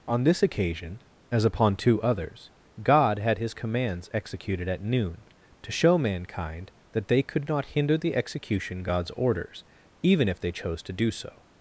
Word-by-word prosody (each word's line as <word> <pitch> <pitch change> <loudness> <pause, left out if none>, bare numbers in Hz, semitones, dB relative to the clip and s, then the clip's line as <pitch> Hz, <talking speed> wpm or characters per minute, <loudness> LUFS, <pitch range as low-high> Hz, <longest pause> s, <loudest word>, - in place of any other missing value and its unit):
On 120 +1 +1
this 165 +5 +4
occasion, 90 - -1 0.3
as 115 -2 +3
upon 105 0 +4
two 110 +2 +3
others, 120 0 -2 0.3
God 130 -3 +5
had 110 +1 +1
His 115 0 -4
commands 110 -6 -3
executed 100 -4 -5
at 90 0 -3
noon 105 -5 -2 0.4
to - - -11
show 170 +2 +6
mankind 90 - -4 0.2
that 110 -3 -2
they 125 +2 +5
could 145 +1 -4
not 145 -3 -1
hinder 150 +2 +2
the 165 +1 -2
execution 95 -10 -3
God's 90 -1 -2
orders, 125 -2 -2 0.4
even 180 - +5
if 90 - -2
they 85 0 -3
chose 85 -2 -6
to 95 - -9
do 110 +4 +1
so. - - -11
110 Hz, 170 wpm, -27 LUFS, 90-130 Hz, 0.4 s, show